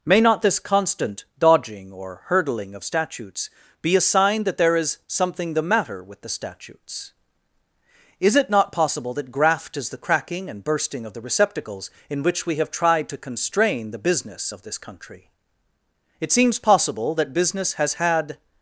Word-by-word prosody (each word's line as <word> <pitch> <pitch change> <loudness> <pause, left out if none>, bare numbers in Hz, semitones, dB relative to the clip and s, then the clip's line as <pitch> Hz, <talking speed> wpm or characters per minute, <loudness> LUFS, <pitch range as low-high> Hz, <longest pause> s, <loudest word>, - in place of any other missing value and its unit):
May 190 +7 +6
not 225 -1 +5
this 205 -4 +3
constant 190 - -1
dodging 110 - +3
or 95 -1 -12
hurdling 130 - -1
of 100 - -13
statutes 125 - -4 0.3
be 170 +4 +2
a 190 - +5
sign 200 +3 +4
that 195 - -2
there 170 -1 +4
is 165 -2 0
something 180 -3 -2
the 155 - +1
matter 175 - -1
with 100 +2 -19
the - - -13
statutes? - - -9 1.1
Is 200 +6 +4
it 285 -2 +4
not 200 -1 +3
possible 145 -6 -1
that 140 -4 -7
graft 155 +3 +1
is 130 -6 -4
the 130 - -11
cracking 180 +8 -2
and 100 - -12
bursting 145 -5 -2
of 110 - -12
the 115 - -11
receptacles 120 - -1 0.2
in 140 -1 -5
which 175 +1 0
we 165 -2 -2
have 155 0 -2
tried 165 -2 +1
to 140 - -8
constrain 125 - -1
the 115 - -10
business 175 -5 -2
of - - -15
this - - -7
country? - - -18 0.9
It 160 -1 -4
seems 245 -2 +5
possible 205 -8 +3
that 155 -4 -1
business 180 +1 +1
has 150 -1 0
had 160 -3 0
160 Hz, 175 wpm, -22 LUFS, 125-190 Hz, 1.1 s, May